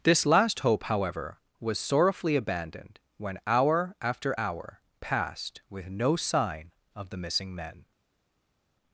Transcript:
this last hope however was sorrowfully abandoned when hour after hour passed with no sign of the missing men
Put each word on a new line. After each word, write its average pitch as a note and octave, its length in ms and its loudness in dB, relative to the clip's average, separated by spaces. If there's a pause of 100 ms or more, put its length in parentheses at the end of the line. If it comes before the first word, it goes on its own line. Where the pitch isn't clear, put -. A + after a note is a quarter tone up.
this E3 220 6
last F#3 360 4
hope A#2 240 4
however E2+ 520 -2 (220)
was A2 180 -2
sorrowfully E3 580 2
abandoned F2 640 -4 (180)
when F#2+ 280 -6
hour D3+ 560 2
after B2 360 -2
hour F#2 420 -6 (220)
passed - 680 -4
with F#2+ 180 -8
no A2+ 260 0
sign F2 560 -4 (260)
of G2 140 -10
the F#2+ 60 -8
missing F2+ 380 -4
men E2 300 -10 (1080)